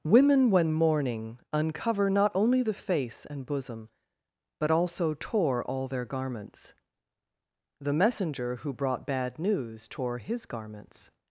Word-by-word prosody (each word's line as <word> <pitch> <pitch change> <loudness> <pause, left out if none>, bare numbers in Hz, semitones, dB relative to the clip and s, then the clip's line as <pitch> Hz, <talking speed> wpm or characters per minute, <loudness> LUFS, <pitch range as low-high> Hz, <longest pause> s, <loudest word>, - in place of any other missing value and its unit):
Women 260 - +7
when 170 -5 +4
mourning 135 -8 +1 0.2
uncover 195 +7 +1
not 200 +1 +4
only 240 +7 +4
the 220 -3 0
face 155 - -3
and 140 -3 -8
bosom, 120 -6 -6 0.7
but 155 +1 +1
also 170 0 +2
tore 150 - 0
all 130 +1 -3
their 125 -1 -4
garments. 125 -3 -7 1.1
The 145 0 -1
messenger 150 - +1
who 140 +3 -5
brought 130 0 -2
bad 130 -2 -2
news 125 - -2
tore 125 -2 -4
his 230 - -5
garments. 110 -2 -11
145 Hz, 135 wpm, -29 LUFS, 125-190 Hz, 1.1 s, Women